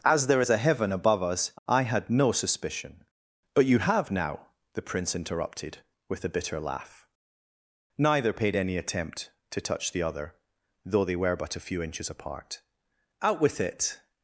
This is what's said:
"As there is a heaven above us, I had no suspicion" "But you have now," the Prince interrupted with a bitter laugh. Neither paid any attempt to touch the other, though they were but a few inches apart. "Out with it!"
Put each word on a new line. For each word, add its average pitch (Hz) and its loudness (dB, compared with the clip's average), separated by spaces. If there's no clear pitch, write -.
"As 143 4
there 131 4
is 120 2
a 110 6
heaven 113 2
above 95 4
us, 90 -2
I 127 4
had 113 -2
no 127 4
suspicion" - -6
"But 139 6
you 123 6
have 196 0
now," 85 -2
the 92 -6
Prince - -6
interrupted 82 -6
with - -6
a 101 -4
bitter 87 -4
laugh. 69 -8
Neither 143 4
paid 104 0
any 92 0
attempt - -6
to - -6
touch - -6
the 87 -2
other, 78 -6
though 98 2
they 90 -2
were 90 0
but 78 -8
a - -14
few 87 -4
inches 78 -8
apart. - -12
"Out 190 0
with - 2
it!" - -4